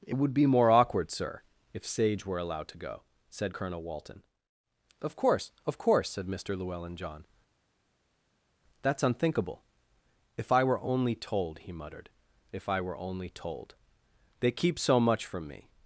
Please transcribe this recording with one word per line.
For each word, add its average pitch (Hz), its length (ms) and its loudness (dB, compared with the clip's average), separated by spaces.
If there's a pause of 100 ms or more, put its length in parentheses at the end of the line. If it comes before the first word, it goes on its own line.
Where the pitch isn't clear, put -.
"It - 100 -4
would 135 200 0
be 143 120 6
more 123 260 8
awkward, 113 400 4
sir, - 320 -6 (300)
if - 120 -10
Sage 107 400 0
were 92 120 -4
allowed 82 320 -6
to - 80 -20
go," 64 260 -10 (260)
said 98 260 -6
Colonel 90 280 -6
Walton. 82 420 -12 (800)
"Of - 140 -6
course, - 360 2 (140)
of - 120 -4
course," - 320 2
said 92 180 -6
Mister 95 280 -4
Llewellyn 87 400 -6
John, 80 300 -10 (1600)
"that's 143 200 0
unthinkable. 123 640 0 (720)
If 113 160 -2
I 127 100 6
were 127 180 2
only 123 340 0
told," 87 460 -4
he 92 120 -12
muttered, 80 380 -12 (420)
"if 95 160 -8
I 95 140 -2
were 90 160 -6
only 92 320 -8
told. - 460 -10 (640)
They 123 100 4
keep 175 280 0
so 127 220 4
much 117 240 2
from 85 220 -10
me." 67 240 -16 (140)